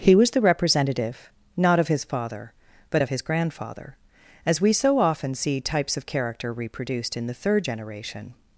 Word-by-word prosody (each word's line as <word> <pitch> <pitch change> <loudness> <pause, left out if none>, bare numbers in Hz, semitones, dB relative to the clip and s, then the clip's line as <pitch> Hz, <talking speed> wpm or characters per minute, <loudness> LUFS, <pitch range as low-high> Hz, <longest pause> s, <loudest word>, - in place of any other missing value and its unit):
He 190 - +8
was 230 +4 +7
the 265 - +2
representative, 140 - +2 0.3
not 175 -1 +4
of 165 - +2
his 150 -4 0
father, 115 -4 -7 0.4
but 155 -3 +2
of 140 - 0
his 130 -2 -3
grandfather; 160 -1 -5 0.5
as 165 +2 +2
we 210 +2 +5
so 275 +5 +4
often 155 - +1
see 135 +1 -2
types 140 +2 -1
of 140 - -7
character 120 -4 -4
reproduced 120 +1 -6
in 120 - -5
the 120 - -5
third 205 +8 0
generation. 110 - -9
140 Hz, 175 wpm, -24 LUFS, 120-170 Hz, 0.5 s, He